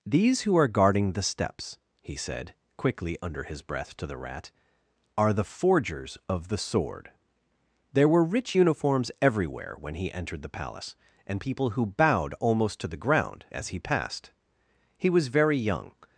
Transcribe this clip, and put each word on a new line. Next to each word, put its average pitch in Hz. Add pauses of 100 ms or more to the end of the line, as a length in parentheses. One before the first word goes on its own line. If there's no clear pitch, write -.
"These 208
who 190
are 151
guarding 101
the 98
steps," - (240)
he -
said, - (200)
quickly 85
under 73
his 73
breath 67
to 78
The 69
Rat, 64 (680)
"are 107
the 104
Forgers 95 (100)
of 87
the 101
Sword!" 71 (800)
There 143
were 170
rich 190
uniforms 147 (100)
everywhere 82
when 76
he 90
entered 85
the -
palace, - (320)
and 98
people 131
who 104
bowed 104
almost 113
to -
the 82
ground 117
as -
he 92
passed. - (680)
He 185
was 170
very 151
young 98 (260)